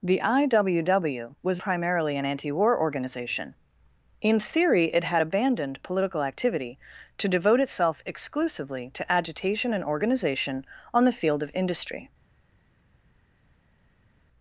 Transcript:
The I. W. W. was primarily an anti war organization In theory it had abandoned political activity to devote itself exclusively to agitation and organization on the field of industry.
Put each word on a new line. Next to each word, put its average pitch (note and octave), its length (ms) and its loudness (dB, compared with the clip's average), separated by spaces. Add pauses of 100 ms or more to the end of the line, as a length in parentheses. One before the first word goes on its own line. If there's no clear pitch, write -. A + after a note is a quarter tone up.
The F#3 200 2
I. C4+ 240 4
W. G3 340 4
W. D#3 600 0
was F3+ 180 0
primarily E3+ 600 0
an C#3 80 -2
anti C#3+ 260 -4
war G3+ 260 2
organization B2+ 760 -4 (680)
In A3 200 2
theory C4 520 2
it E3+ 120 2
had D#3+ 180 2
abandoned E3 640 -2
political F#3 400 -2
activity C3+ 560 -2 (400)
to G3+ 100 -2
devote F#3+ 320 4
itself F3 460 0
exclusively C#3 880 -4
to - 180 -4
agitation F#3+ 640 0
and F3+ 100 -2
organization D3+ 800 0 (300)
on D3 100 6
the - 80 4
field D3 300 0
of D3 100 -6
industry. - 560 -2 (2250)